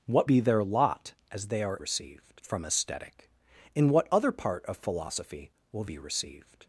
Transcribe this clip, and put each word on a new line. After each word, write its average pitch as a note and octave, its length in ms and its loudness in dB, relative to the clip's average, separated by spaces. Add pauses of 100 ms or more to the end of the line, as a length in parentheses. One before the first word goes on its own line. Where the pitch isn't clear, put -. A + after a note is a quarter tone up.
What A#2+ 200 4
be C3 160 6
their A2 240 4
lot? G#2+ 500 0 (180)
As G2+ 160 -10
they G#2+ 140 -2
are G2 140 -2
received - 640 -10
from F2+ 240 -6
Aesthetic, - 680 -6 (420)
in D3 160 4
what D#3 220 4
other A3 220 4
part - 320 -4
of F#2+ 120 -6
Philosophy D#2+ 720 -8 (200)
will G#2+ 140 -6
be D#2+ 160 -10
received? C#2+ 560 -10 (120)